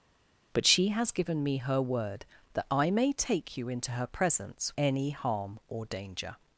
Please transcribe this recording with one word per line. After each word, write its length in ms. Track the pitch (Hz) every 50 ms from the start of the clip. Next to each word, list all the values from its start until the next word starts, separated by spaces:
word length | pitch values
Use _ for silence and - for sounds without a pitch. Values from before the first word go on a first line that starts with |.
| _ _ _ _ _ _ _ _ _ _ -
But 140 | - -
she 220 | - - 185 180 208
has 220 | 208 220 240 220
given 320 | - - 170 - 165 151 143
me 140 | 143 139
her 240 | 131 120 135 135 135
word 440 | 131 123 127 120 110 101 98 120 - - - - - _ -
that 100 | - - _
I 220 | 135 139 143 170
may 220 | 196 220 247 285 277
take 440 | - - - 233 160 - - -
you 120 | 135 120 123
into 240 | 127 123 - - 120
her 140 | 120 123
presence 680 | - - - 190 175 - - 98 95 92 - - - -
any 340 | - 147 139 135 135 135 143
harm 480 | 139 - - 123 110 101 98 98 104 107 _ _
or 160 | - 113 110
danger. 540 | 110 - 95 101 98 90 - 92 90 - - _ _ _